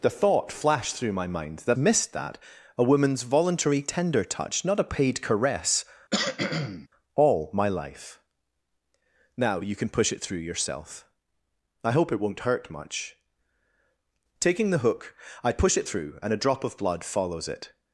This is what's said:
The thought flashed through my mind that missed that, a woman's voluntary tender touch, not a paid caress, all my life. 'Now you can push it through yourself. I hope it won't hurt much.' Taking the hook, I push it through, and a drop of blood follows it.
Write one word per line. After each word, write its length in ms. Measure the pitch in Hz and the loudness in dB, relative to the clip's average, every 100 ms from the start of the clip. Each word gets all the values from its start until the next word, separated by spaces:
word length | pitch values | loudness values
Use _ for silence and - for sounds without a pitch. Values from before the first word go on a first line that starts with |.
The 80 | 123 | 2
thought 420 | - 202 170 - | 4 4 4 0
flashed 440 | - 151 147 - | 0 2 2 -2
through 180 | - 117 | -2 -2
my 140 | 98 90 | 0 -2
mind 320 | 87 76 80 | -4 -6 -4
that 180 | - 120 | 0 4
missed 340 | 160 226 - | 4 2 0
that, 260 | - 67 - - - - - | -6 -8 -10 -20 -20 -10 2
a 60 | |
woman's 400 | 123 143 139 135 | 4 6 4 0
voluntary 580 | 120 143 180 170 151 143 | 2 2 2 2 2 0
tender 420 | 139 - 175 139 | 0 -2 2 0
touch, 400 | - - - - | 0 -4 -4 -2
not 160 | 175 202 | 0 0
a 40 | |
paid 380 | - - 135 127 | 0 2 2 0
caress, 640 | - 107 135 92 - - - - _ - 554 - 180 156 131 90 - _ _ | 0 2 2 0 -2 -2 -4 -20 _ -2 -2 -2 -4 -2 -4 -8 -16 _ _
all 360 | - 147 92 76 | 4 6 4 0
my 160 | 101 101 | 0 0
life. 520 | 90 71 71 - - _ _ _ _ _ _ _ _ _ _ _ - | 0 -6 -12 -18 -20 _ _ _ _ _ _ _ _ _ _ _ -2
'Now 240 | 120 95 | 0 0
you 160 | 98 101 | -4 -4
can 140 | 113 | -2
push 200 | - 107 | 0 0
it 120 | - | 0
through 240 | - 92 82 | -6 -6 -6
yourself. 600 | 87 - 67 - - _ _ _ _ _ _ _ _ | -6 -4 -6 -10 -18 _ _ _ _ _ _ _ _
I 80 | 113 | 0
hope 200 | 131 170 | 2 2
it 80 | 110 | 0
won't 280 | 104 98 123 | -2 -2 -2
hurt 220 | 123 - | -2 -4
much.' 480 | 76 73 - - _ _ _ _ _ _ _ _ _ _ _ _ _ | -14 -10 -10 -10 _ _ _ _ _ _ _ _ _ _ _ _ _
Taking 300 | 175 180 214 | 0 2 2
the 120 | 175 | 4
hook, 320 | 113 - - - - - | 2 0 -8 -20 -20 -4
I 80 | 123 | -2
push 260 | - 190 - | 2 2 2
it 100 | - | -2
through, 340 | 98 73 - | -6 -6 -8
and 100 | 107 | -4
a 120 | 107 | 0
drop 200 | 135 131 | 0 0
of 140 | 123 - | -4 -2
blood 260 | 98 85 | -2 -2
follows 440 | - 104 92 82 78 | -4 -2 -2 -4 -6
it. 240 | - - _ _ | -10 -12 _ _